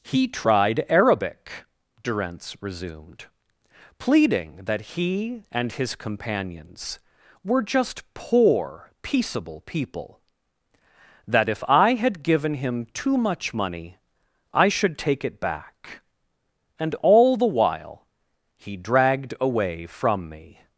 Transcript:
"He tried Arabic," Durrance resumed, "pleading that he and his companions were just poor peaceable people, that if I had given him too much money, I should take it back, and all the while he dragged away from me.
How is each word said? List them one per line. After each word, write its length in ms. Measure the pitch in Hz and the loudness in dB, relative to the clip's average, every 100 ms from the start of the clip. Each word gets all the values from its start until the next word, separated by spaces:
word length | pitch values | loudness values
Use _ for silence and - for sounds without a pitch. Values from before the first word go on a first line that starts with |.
"He 240 | - 262 254 | -2 0 0
tried 580 | - 117 104 104 117 - | 0 2 4 4 0 2
Arabic," 760 | 165 247 139 92 - - - _ _ _ _ | 4 4 2 -2 -8 -20 -20 _ _ _ _
Durrance 540 | 127 107 87 87 - - | -4 -2 -4 -8 -14 -12
resumed, 680 | 101 87 87 78 80 - - _ _ _ _ _ - _ | -10 -8 -10 -12 -18 -20 -20 _ _ _ _ _ -20 _
"pleading 580 | - 302 302 107 80 78 | 2 4 4 0 -4 -12
that 380 | 98 107 110 - | -6 -6 -4 -4
he 460 | 175 185 226 240 _ | -2 -2 -6 -10 _
and 200 | 120 123 | -4 -4
his 240 | - 127 | -4 -6
companions 1040 | - 110 104 117 104 95 85 76 - - - _ _ _ _ | -6 -8 -8 -6 -6 -6 -12 -16 -14 -14 -14 _ _ _ _
were 160 | 185 254 | -2 -2
just 500 | 208 262 247 - - | 0 -2 -2 -8 -16
poor 760 | - - 240 220 113 71 78 - _ | -16 0 4 6 4 -2 -12 -20 _
peaceable 580 | - 160 - 120 82 80 | -2 -2 0 -6 -8 -14
people, 580 | - 165 131 - - - _ _ _ _ _ _ _ _ - _ - | -8 -6 -4 -8 -12 -18 _ _ _ _ _ _ _ _ -20 _ 0
that 220 | 113 110 | 2 2
if 140 | 107 - | -2 2
I 280 | 143 208 | 4 4
had 280 | 247 247 185 | 2 -2 -2
given 320 | 151 160 151 | 0 0 0
him 300 | 147 131 120 117 | -4 -4 -4 -6
too 240 | - - 269 | -6 -2 0
much 360 | 220 175 - | 0 -2 -6
money, 440 | 113 95 85 85 - _ _ _ _ _ | -4 -4 -6 -12 -18 _ _ _ _ _
I 140 | 139 196 | 2 2
should 300 | - 190 147 | 4 -2 -2
take 260 | 151 139 | -4 -2
it 160 | 127 - | -4 -4
back, 600 | 92 76 - _ - - _ _ _ _ _ _ _ _ | -6 -6 -12 _ -20 -20 _ _ _ _ _ _ _ _
and 160 | 160 | -6
all 420 | - 170 214 254 247 | 2 6 8 8 4
the 80 | |
while 600 | 233 123 95 80 78 - _ _ _ _ _ _ | 0 4 2 0 -10 -18 _ _ _ _ _ _
he 180 | - | -12
dragged 580 | 98 95 127 131 135 127 - | -10 0 4 4 0 -6 -2
away 480 | 131 117 95 82 85 | 0 0 -2 -4 -12
from 420 | - 123 101 82 | -2 -2 -2 -6
me. 320 | 78 80 - _ | -14 -18 -20 _